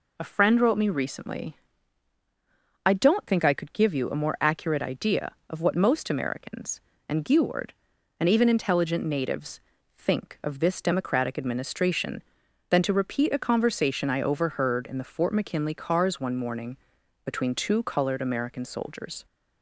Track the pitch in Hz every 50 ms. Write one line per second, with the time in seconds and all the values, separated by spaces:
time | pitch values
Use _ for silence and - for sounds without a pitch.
0 | _ _ _ - 165 - - - 202 208 233 240 240 233 220 208 214 208 175 143
1 | 131 139 - - - - - - - - 151 _ _ _ _ _ _ _ _ _
2 | _ _ _ _ _ _ _ _ _ _ _ _ _ _ _ _ _ 190 202 190
3 | - 277 359 415 _ - 196 175 165 147 139 - - 143 - - 214 214 165 135
4 | 123 - - 151 147 156 - - - 151 160 - - 165 156 143 135 - 139 -
5 | - 214 190 - - - - _ _ _ 165 160 160 170 - 170 185 220 302 -
6 | - - 156 131 - - - - - - - - - - - - _ _ _ _
7 | _ - 147 156 151 - 262 330 269 - - - - - _ _ _ _ _ _
8 | _ _ _ _ 165 170 208 220 240 233 233 220 - - 180 175 175 160 165 165
9 | 165 156 151 139 131 131 139 151 151 - - - _ _ _ _ _ _ _ _
10 | - - 175 - - _ - _ - 151 139 135 160 180 - - - 180 175 185
11 | - - - 127 131 131 - - 131 127 120 123 135 - - - 185 185 170 -
12 | - - - - _ _ _ _ _ _ _ _ _ _ 180 180 180 - 190 196
13 | 190 - - - 285 - - 269 - - 240 233 220 233 - - 160 139 135 -
14 | - 139 131 135 127 135 143 143 165 160 - - 135 127 120 123 127 - 135 131
15 | 123 - - - 165 180 214 214 202 - - 156 151 151 156 - - - 170 170
16 | 180 190 180 - 135 127 127 127 123 120 117 117 117 120 - _ _ _ _ _
17 | _ _ _ _ _ - - - 131 127 123 - - - 208 117 117 - - 147
18 | 139 131 131 131 131 127 123 117 120 120 - 127 123 - - - - - - -
19 | - - - - - _ _ _ _ _ _ _